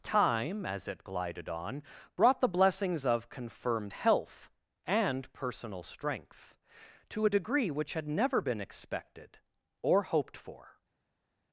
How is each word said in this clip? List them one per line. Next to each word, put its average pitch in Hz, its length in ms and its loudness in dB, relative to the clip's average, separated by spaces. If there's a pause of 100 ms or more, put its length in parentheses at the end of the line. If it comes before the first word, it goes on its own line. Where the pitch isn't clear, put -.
Time, 170 600 2
as 98 220 -4
it 95 160 -8
glided 87 460 -4
on, 90 340 -6 (320)
brought 254 260 4
the 240 80 2
blessings 180 560 2
of 120 240 2
confirmed 113 640 -4
health - 580 0 (360)
and 156 480 -2
personal 110 500 -8
strength, - 760 -10 (520)
to 214 160 -2
a 214 40 4
degree 202 440 2
which 147 240 -4
had 156 120 -2
never 208 340 2
been 120 220 0
expected - 800 -10 (420)
or 180 220 4
hoped - 340 -2
for. - 420 -16 (720)